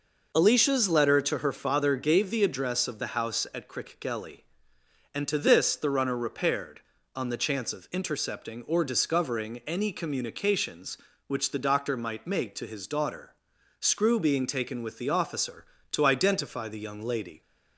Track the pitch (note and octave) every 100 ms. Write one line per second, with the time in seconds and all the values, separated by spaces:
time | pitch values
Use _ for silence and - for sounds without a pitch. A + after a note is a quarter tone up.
0 | _ _ _ D#3+ F#3+ A#3+ - C4+ G3 D#3+
1 | C#3+ C#3+ C#3 C#3 C#3+ B2+ C3 C#3+ C#3+ C3
2 | D3 E3+ G3 A3 G3 B2+ C3 B2 - G#2+
3 | A2 A#2+ A#2 - - B2+ - - G#2+ -
4 | C3 A#2 F2 - _ _ _ _ _ _
5 | _ D3 C#3+ D3 F#3 G#3+ - - D3 C#3
6 | B2+ B2 A#2 - F3 A2+ D#2 D2+ _ _
7 | _ - B2+ A#2+ - C#3 A#2+ G2 - F#3
8 | F3+ C#3+ - G#2 - A2+ C3+ E3+ C#3+ A#2+
9 | - E3 D3 A2+ G#2+ A#2+ - F3+ G#3+ -
10 | D#3+ C#3 A#2+ - G3+ G3+ - E2+ F#2 -
11 | - _ _ C3+ - C#3 C#3 C#3 C#3+ B2+
12 | A#2 A2 - F#3+ A2 - A2 G#2+ F#2 D3
13 | C#3+ E2+ D#2 _ _ _ _ _ - -
14 | A3 A#3 D#3+ C#3 B2+ C#3 B2 B2 A2+ -
15 | B2 F3 E3 A2 - E2+ - _ _ -
16 | C#3+ C3+ F#3+ G3 C#3+ B2 A2 G#2+ G#2 G#2
17 | A2+ A#2 F#2 D2+ _ _ _